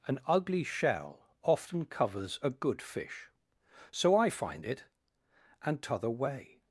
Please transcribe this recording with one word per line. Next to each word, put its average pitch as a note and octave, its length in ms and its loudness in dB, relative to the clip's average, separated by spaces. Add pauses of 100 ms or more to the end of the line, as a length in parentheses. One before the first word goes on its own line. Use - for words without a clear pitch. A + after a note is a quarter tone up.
An C3+ 180 0
ugly F#3 380 2
shell D#2 640 0 (140)
often E3 420 2
covers G2 560 -2
a C#3+ 80 0
good C3 320 -2
fish. - 480 -10 (640)
So F3+ 240 4
I A3+ 140 4
find D#2 360 -6
it; A2 220 -6 (800)
and D3+ 180 -2
t'other A2+ 300 -2
way." C3+ 600 -6